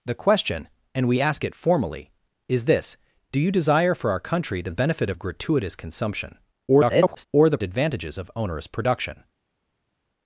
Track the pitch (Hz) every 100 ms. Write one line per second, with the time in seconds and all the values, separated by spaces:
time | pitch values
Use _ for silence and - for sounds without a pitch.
0 | - - - 208 - 80 - _ _ 131
1 | 123 123 147 143 98 - 160 175 87 71
2 | - _ _ _ - 123 120 123 - -
3 | _ _ _ 135 170 190 151 151 180 170
4 | 113 92 - 175 - 92 90 85 139 160
5 | 101 90 92 - - 147 92 - 82 -
6 | 110 101 - - _ _ - 139 123 -
7 | 185 - - 147 160 143 95 101 156 98
8 | 80 85 87 - 107 78 - - 113 123
9 | - 69 _ _ _ _ _ _ _ _
10 | _ _